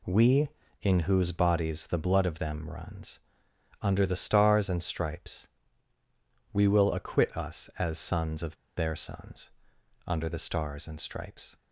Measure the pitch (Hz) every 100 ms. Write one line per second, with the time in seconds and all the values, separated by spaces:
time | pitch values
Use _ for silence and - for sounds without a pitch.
0 | - 95 117 139 147 _ _ _ 101 92
1 | 82 95 85 82 87 85 80 78 - 85
2 | 90 95 90 82 78 76 78 78 - 92
3 | 92 - _ _ _ _ _ _ 101 98
4 | 95 90 - 104 107 107 98 87 - -
5 | 82 76 - - - _ _ _ _ _
6 | _ _ _ _ _ 101 101 104 98 95
7 | - - - - 76 - - - 87 80
8 | - 85 80 78 80 - _ - 80 78
9 | - - - - - _ _ _ _ _
10 | - 82 80 82 - 85 76 73 - 76
11 | - - 87 - - - _